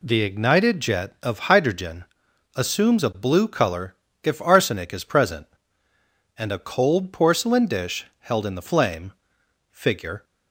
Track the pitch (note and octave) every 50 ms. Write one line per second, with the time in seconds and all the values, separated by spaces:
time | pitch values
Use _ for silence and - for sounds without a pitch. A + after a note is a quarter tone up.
0 | - B2 A#2+ A2 G#2+ G2+ F#2+ G#2+ A2 B2 D3+ F3+ G#3+ A#3+ A3 E3 - A#2+ G#2 F2+
1 | F#2 - _ _ - B2+ A2 - - - F3+ G3+ D#3+ B2 F#2+ F2 F#2 E2 E2 F2
2 | F2 _ _ _ _ _ _ _ _ _ _ - B2 - - - G#3 A#3 A#3+ G#3+
3 | D3+ G#2+ - F#2+ G#2+ B2+ D3 F#3 A3 A3 - - A#2+ F#2+ F2 F2 F#2 F#2 _ _
4 | _ _ _ _ - D3+ - - - E3+ F#3 F#3+ - - A#2 F#2+ F2 - - F2+
5 | - _ - D3 B2 F2+ D#2+ D2 D2 _ _ _ _ _ _ _ _ _ _ _
6 | _ _ _ _ _ _ _ - A2+ G#2 G2+ F#2 _ - - - B2+ C#3 E3 G3
7 | F#3+ F#3 - - E3 E3 E3+ - - A#3 A#3+ B3 A#3+ F3+ A#2 F#2 F2+ F2+ - -
8 | - _ _ _ _ - A#2+ A2 G2+ G2+ F#2 F#2 - - F3 D#3+ C3+ G2 E2 D#2+
9 | F2 G2 _ _ _ _ _ _ _ _ _ _ _ _ _ - - C3+ G2+ -
10 | - E2 F2 G#2+ _ _ _ _ _ _